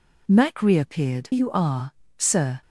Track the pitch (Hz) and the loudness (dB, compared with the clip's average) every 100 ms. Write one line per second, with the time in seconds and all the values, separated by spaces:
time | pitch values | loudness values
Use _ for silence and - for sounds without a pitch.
0 | _ _ - 196 294 - 208 175 139 - | _ _ 2 4 4 0 2 2 0 -4
1 | 135 127 - 254 254 190 160 131 131 _ | -4 -4 -4 -4 -2 -2 -2 -2 -8 _
2 | - _ - 190 135 127 _ | -20 _ -2 0 -2 -4 _